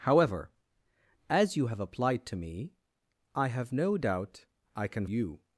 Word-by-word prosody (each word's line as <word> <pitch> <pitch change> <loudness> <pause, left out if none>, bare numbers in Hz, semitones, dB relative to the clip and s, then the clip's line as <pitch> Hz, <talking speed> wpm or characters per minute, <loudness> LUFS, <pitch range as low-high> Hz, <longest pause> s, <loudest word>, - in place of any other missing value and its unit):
"However, - - +5 0.8
as 200 0 +5
you 140 -5 +2
have 115 -2 -5
applied 125 +5 0
to - - -7
me, 90 - -8 0.6
I 135 0 +2
have 125 -1 -3
no 175 +10 +2
doubt 95 - -2 0.3
I 105 -1 -2
can 100 -2 -4
you." 100 -6 -2
120 Hz, 150 wpm, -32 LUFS, 100-135 Hz, 0.8 s, However